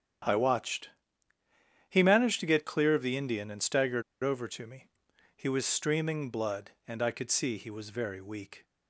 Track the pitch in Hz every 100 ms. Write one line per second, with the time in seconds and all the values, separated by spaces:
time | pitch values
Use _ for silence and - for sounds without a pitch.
0 | _ _ - 104 131 117 - - - _
1 | _ _ _ _ _ _ _ _ _ 190
2 | 185 214 247 - 160 156 - - 151 151
3 | 127 131 139 107 104 104 - 135 135 123
4 | - _ 135 131 117 - 113 127 - _
5 | _ _ _ _ 135 131 - - 156 156
6 | 160 156 135 113 110 101 101 _ - 113
7 | 120 - 123 - 135 104 113 107 107 110
8 | 110 95 95 107 98 - _ _